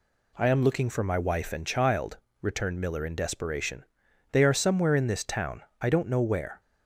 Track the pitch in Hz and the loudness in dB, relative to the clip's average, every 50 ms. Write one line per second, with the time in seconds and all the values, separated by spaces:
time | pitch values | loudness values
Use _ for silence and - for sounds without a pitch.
0 | _ _ _ _ _ _ _ - 113 123 131 135 127 131 - - 131 120 - - | _ _ _ _ _ _ _ 0 2 4 4 6 4 2 2 2 -4 -2 -2 -2
1 | 104 92 90 90 87 90 85 85 78 - 85 80 78 - - 127 127 131 113 85 | -2 0 0 0 0 0 0 -2 -2 -4 -6 -6 -6 -4 -2 0 2 2 2 0
2 | 64 55 - - _ _ _ _ - 104 - - 107 92 87 90 90 87 82 78 | -4 -6 -12 -16 _ _ _ _ -6 -4 -4 -2 -4 -4 -2 -2 -4 -2 -2 -4
3 | 78 80 85 80 87 - - _ 85 82 78 73 - - - - - _ _ _ | -4 -4 -4 -4 -4 -4 -4 _ -4 -4 -4 -4 -4 -6 -8 -10 -16 _ _ _
4 | _ _ _ _ _ _ - 135 139 139 139 - - 190 190 185 175 156 147 139 | _ _ _ _ _ _ 2 4 4 6 4 4 2 2 2 2 2 4 4 4
5 | 131 120 101 - - - - 113 90 67 62 60 - _ _ _ - 120 156 170 | 2 2 -2 -2 -4 -6 -4 -4 -4 -4 -6 -10 -16 _ _ _ 0 2 2 2
6 | 135 104 123 127 120 110 107 87 69 - - - _ _ _ _ _ | 0 0 0 0 2 2 0 -2 -2 -8 -12 -16 _ _ _ _ _